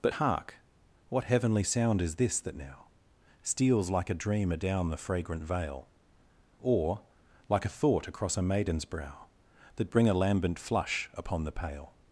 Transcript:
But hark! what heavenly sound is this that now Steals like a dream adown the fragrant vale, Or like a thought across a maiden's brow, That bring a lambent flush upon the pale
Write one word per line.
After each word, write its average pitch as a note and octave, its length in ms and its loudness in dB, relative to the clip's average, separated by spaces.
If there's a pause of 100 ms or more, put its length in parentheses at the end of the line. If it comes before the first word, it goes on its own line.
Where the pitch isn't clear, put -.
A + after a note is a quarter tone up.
But - 140 0
hark! - 480 -2 (500)
what B2 140 0
heavenly A2+ 400 2
sound A2+ 380 2
is D#2+ 140 -2
this - 240 0
that D#2+ 160 -10
now C2+ 320 -16 (540)
Steals A#2 480 2
like F#2 200 0
a G2+ 40 0
dream G2+ 380 0
adown F#2 380 0
the D#2 80 -4
fragrant E2+ 460 -4
vale, D#2+ 440 -6 (720)
Or G2+ 440 0 (460)
like G#2 160 2
a G2+ 40 -2
thought A#2+ 380 2
across F2+ 300 -4
a F#2+ 40 0
maiden's F#2 440 0
brow, D2 420 -10 (480)
That G2+ 140 -4
bring A#2 180 4
a G2+ 60 6
lambent F#2 460 2
flush - 540 -2
upon E2 300 -4
the D2+ 80 -4
pale C#2+ 420 -8 (180)